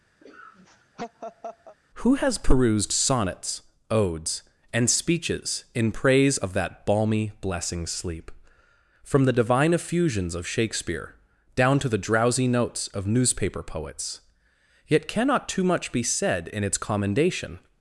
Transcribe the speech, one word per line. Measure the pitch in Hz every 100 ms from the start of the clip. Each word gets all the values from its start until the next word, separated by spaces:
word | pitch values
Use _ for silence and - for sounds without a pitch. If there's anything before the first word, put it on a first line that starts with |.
| _ _ - - - 190 185 _ _ - 233 _ 226 _ 226 - - - _
Who | - 233
has | 277 277 214
perused | - 131 123 107 95
sonnets, | - - 131 92 - - - _ _ _
odes, | 110 98 80 78 - _ _ _
and | 117 120
speeches | - - 170 - 87 - - -
in | 123 113
praise | - 135 135 139 131
of | 95
that | 92 85 - -
balmy | 104 110 110 107 -
blessing | 95 87 - 87 82
sleep; | - 92 82 - - - _ _ _ _ _
from | - 139 131
the |
divine | 123 113 127 156
effusions | 170 - 170 170 110 87
of | 85 87
Shakespeare | - 113 - - 80 50 - _ _ _ -
down | 127 139
to | 131
the | 107
drowsy | 90 110 120 123 127
notes | 120 117 - -
of | 104 98
newspaper | 117 123 - 92 -
poets? | - 82 71 - - - _ _ _ _ _ _ _
Yet | 156 -
cannot | 208 262 247 -
too | -
much | 180 165 -
be | 123
said | 113 - 196 95 82
in | 104
its | 101 -
commendation. | - 104 101 104 175 - - 80 _ _